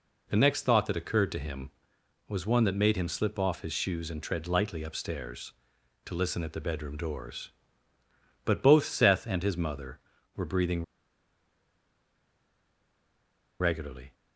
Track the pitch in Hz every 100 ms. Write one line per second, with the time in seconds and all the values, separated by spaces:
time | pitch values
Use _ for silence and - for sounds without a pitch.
0 | _ _ _ 104 143 143 - 113 101 87
1 | - 110 98 78 71 67 67 _ _ _
2 | _ _ _ 101 90 120 107 98 107 101
3 | 85 - 104 101 95 85 82 - - 82
4 | 82 80 - 87 80 90 104 80 76 -
5 | - 76 62 - - _ _ _ _ _
6 | - 87 90 90 80 82 80 76 73 71
7 | 82 69 58 - - _ _ _ _ _
8 | _ _ _ _ - 95 135 151 - -
9 | 107 95 - 92 98 87 80 71 67 65
10 | _ _ _ - 82 92 87 87 82 _
11 | _ _ _ _ _ _ _ _ _ _
12 | _ _ _ _ _ _ _ _ _ _
13 | _ _ _ _ _ _ 90 80 71 64
14 | 65 _ _